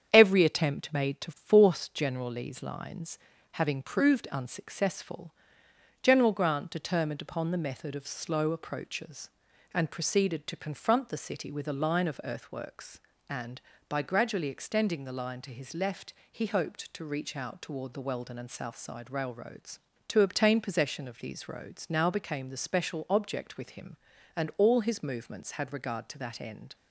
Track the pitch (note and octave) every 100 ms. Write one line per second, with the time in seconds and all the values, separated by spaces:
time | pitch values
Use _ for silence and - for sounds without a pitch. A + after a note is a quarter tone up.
0 | _ A3 G3+ F#3+ D#3+ - D3+ D3 - D3+
1 | C#3 C#3 - - - G#3+ G3+ E3 - -
2 | C#3+ B2+ B2 A#2+ B2 B2 - - - -
3 | E3 - _ _ _ - D3 C3+ - -
4 | C#4+ C4+ - C#3 B2 - - - F#3+ -
5 | - - E3+ _ _ _ _ _ _ _
6 | - C4 A#3+ G3 E3+ D3 E3 D#3+ - F3
7 | D#3 D3 C#3+ E3+ E3 F3 D3+ B2+ D3+ C#3
8 | - - - D#3 D#3 D#3+ - C3+ - -
9 | - - - _ _ _ _ F3+ D#3+ -
10 | - G3+ G3 D#3+ - - D3+ C#3+ - B3
11 | B3+ D3+ - C#3 - D3 C#3+ C#3 D#3 E3+
12 | F3 C#3 C#3 - - - - - - -
13 | _ _ - C#3 A#2+ B2+ _ _ _ D3
14 | C#3 F#3+ A#3 G3 D3 - - G#3+ G#3+ D#3+
15 | C3+ B2+ B2+ B2+ C3+ B2 C3 E3 F#3+ F#3
16 | - _ _ - A#3 G3+ D#3+ - - -
17 | D#3 D3 D3+ D3 B2 - - C#3 C3 C3+
18 | C3 B2 B2 A#2+ B2 - B2+ - - B2
19 | A#2+ C3+ C3 A#2+ - - - - _ _
20 | - A3 G3 - G#3+ A3 G#3+ E3+ C#3+ -
21 | C3 - C3 - - - - - - D#3+
22 | E3+ G3+ - C#3+ C3 C3 - F3+ - D#3+
23 | - G3+ G#3 C3+ C3+ - - - - -
24 | _ _ - - D#3+ - G#3 B3 G#3 A3
25 | - B2 - G2+ - - C#3 C#3 B2 A2+
26 | A2 C#3+ B2 - A#2 G#2 A#2+ - _